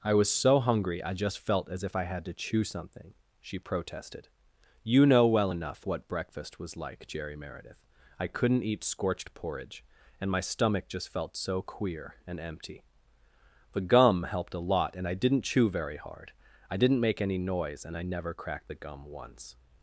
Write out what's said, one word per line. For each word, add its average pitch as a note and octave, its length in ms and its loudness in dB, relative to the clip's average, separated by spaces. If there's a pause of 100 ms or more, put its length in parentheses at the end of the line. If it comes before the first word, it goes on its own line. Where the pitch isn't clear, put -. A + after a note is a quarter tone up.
"I G#2+ 120 4
was G#2 180 6
so C3+ 260 6
hungry G#2 440 0
I F#2 100 -4
just G2 320 -4
felt G2 240 0
as F2+ 140 -6
if F#2+ 120 -8
I F#2 100 -2
had F2 240 -6
to F2 60 -6
chew - 300 -2
something," - 520 -10 (260)
she - 180 -10
protested. - 680 -8 (520)
"You B2+ 240 6
know B2 220 8
well G#2 240 4
enough E2+ 380 -6
what F2+ 200 -4
breakfast - 520 -8
was E2+ 180 -10
like, C#2+ 300 -10
Jerry D2 280 -8
Meredith. - 520 -16 (320)
I F2+ 80 -2
couldn't B2 360 2
eat G#2 220 -4
scorched - 480 -2
porridge - 540 -10 (340)
and G2 100 -2
my F#2 100 2
stomach G#2 460 0
just - 220 -8
felt E2 260 -8
so F#2+ 280 -4
queer E2 540 -8 (100)
and F2+ 120 -8
empty. E2 460 -12 (880)
The G2+ 80 -2
gum G2 440 6
helped - 300 -6
a F2 40 -4
lot, F2 360 0
and F2+ 120 -6
I F2+ 60 -2
didn't B2+ 320 2
chew A#2+ 240 4
very D#2 300 -4
hard. - 340 -16 (380)
I G2 80 -4
didn't B2+ 220 4
make A2+ 200 2
any G2 180 0
noise F2 440 -4
and E2 140 -10
I F2 60 -6
never F2 320 -6
cracked - 340 -10
the D#2 80 -12
gum D2 300 -12
once." C#2+ 520 -16 (260)